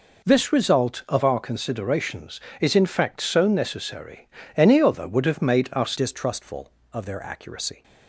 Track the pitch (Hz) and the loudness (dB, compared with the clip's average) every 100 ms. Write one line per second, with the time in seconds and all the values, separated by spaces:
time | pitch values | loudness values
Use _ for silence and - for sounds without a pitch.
0 | _ _ 185 254 - 285 - 143 123 - | _ _ 2 2 4 0 4 2 2 -4
1 | - 135 135 123 - 117 - 113 101 147 | -2 2 2 0 -4 -8 -6 -6 -2 -2
2 | - 90 78 - - - 156 196 185 - | -4 -12 -16 -18 -18 -4 2 4 2 0
3 | 143 - - 170 196 196 120 - - 82 | -2 -4 0 2 2 0 -2 -6 -12 -12
4 | 78 - _ - - - 165 285 277 - | -16 -20 _ -20 -8 4 6 8 4 0
5 | 85 113 147 147 135 127 127 135 117 - | -2 0 0 0 2 2 0 -4 -4 -2
6 | 127 - 127 - - 69 69 _ _ 117 | -4 -4 -6 -6 -10 -14 -14 _ _ -10
7 | 95 98 - - - - - - _ _ | -8 -10 -10 -14 -14 -10 -10 -12 _ _